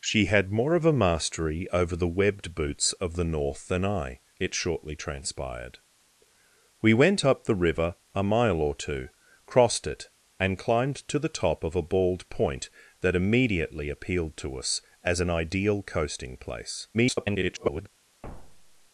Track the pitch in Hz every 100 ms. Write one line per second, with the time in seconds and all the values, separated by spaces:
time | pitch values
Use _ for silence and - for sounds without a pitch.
0 | - 110 90 104 95 107 139 170 160 143
1 | 95 82 - - 80 80 92 90 87 87
2 | 87 87 98 98 - 82 73 73 - -
3 | 90 82 82 78 71 69 - 92 98 101
4 | 67 64 _ _ 90 - 90 80 76 76
5 | - 69 67 - 65 60 62 - _ _
6 | _ _ _ _ _ _ _ _ 113 110
7 | 160 202 135 127 - 104 85 78 82 -
8 | _ 98 98 110 120 82 73 71 - 69
9 | 64 _ _ _ - 127 117 - - 65
10 | - _ _ _ 95 92 - 117 135 135
11 | - 147 156 - 85 78 82 90 80 95
12 | 92 92 - - 101 65 - - - _
13 | 92 90 92 120 127 87 76 76 73 71
14 | - 87 80 - 73 65 - - _ _
15 | 90 87 87 85 80 95 101 101 - 90
16 | 73 - 67 64 - 60 - - - 110
17 | 123 - - 101 95 - - 76 98 _
18 | _ _ - - - - - - _